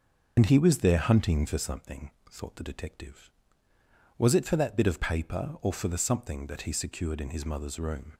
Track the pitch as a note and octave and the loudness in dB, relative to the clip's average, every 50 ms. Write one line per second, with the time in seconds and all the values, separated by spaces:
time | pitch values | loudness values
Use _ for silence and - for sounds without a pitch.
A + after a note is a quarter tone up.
0 | _ _ _ _ _ _ _ - A2 F2+ C3+ C#3 D#3 F3+ C#3+ - - F#2 F2 E2 | _ _ _ _ _ _ _ 4 6 8 6 6 6 6 4 6 4 4 4 4
1 | - - A2+ G#2+ - - D#2+ D2 D2+ - - D2 - - C2 - _ - D2+ C#2 | 4 4 4 4 4 2 2 2 0 -2 -2 -6 -4 -6 -8 -10 _ -14 -12 -12
2 | D2 D2 _ _ _ - - - - - _ - E2+ F2+ - - - E2 _ - | -12 -14 _ _ _ -20 -14 -14 -14 -14 _ -12 -12 -12 -10 -10 -12 -12 _ -14
3 | D#2 C#2+ C#2 - - _ _ _ _ _ _ _ _ _ _ _ _ _ _ _ | -16 -16 -16 -20 -20 _ _ _ _ _ _ _ _ _ _ _ _ _ _ _
4 | _ _ _ - A#2+ A#2+ C#3+ F#3 - - F3+ D#3 D3 A#2 - A2 A2 G2 E2 - | _ _ _ 2 2 4 4 4 2 2 0 0 0 0 2 2 2 2 2 0
5 | - - E2 E2 E2 - F2+ F2+ - - D#3 - - G2+ F2+ - - F2+ F2 F2 | -4 -2 -2 -2 -4 -4 -6 -6 -6 -6 -8 -4 -4 -4 -2 -2 -4 -4 -2 -2
6 | - - B2 A#2 - - D#2 C#2 C#2+ D2 D2 D2 - - D2+ - - E2 - - | 0 -2 -2 -2 -4 -10 -10 -10 -8 -10 -10 -8 -8 -6 -6 -6 -6 -8 -8 -6
7 | F2+ D#2+ D#2 D2 D2 C2+ D#2+ D#2+ C#2+ D#2 D2+ C#2+ D2 C#2+ - - D#2+ D#2 D#2 C#2 | -6 -4 -4 -6 -6 -8 -8 -8 -6 -6 -6 -6 -6 -8 -8 -6 -6 -6 -6 -6
8 | B1+ D2+ - | -10 -14 -18